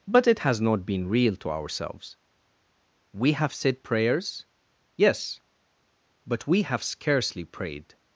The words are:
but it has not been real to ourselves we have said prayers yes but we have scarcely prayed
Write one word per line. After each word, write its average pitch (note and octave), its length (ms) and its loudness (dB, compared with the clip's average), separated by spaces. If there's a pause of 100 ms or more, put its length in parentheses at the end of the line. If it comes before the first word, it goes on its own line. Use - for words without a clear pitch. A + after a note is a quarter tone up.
but B3 200 4
it A3+ 120 4
has B2 200 0
not A2 260 2
been F#2 220 -2
real A2+ 300 4
to - 120 -6
ourselves - 680 -8 (960)
we B2 200 2
have C#3+ 200 -2
said - 300 -2
prayers A#2+ 640 -2 (500)
yes - 440 0 (880)
but A2+ 220 -4
we F#3+ 160 4
have B2+ 200 -4
scarcely - 600 -2
prayed D2+ 520 -10 (200)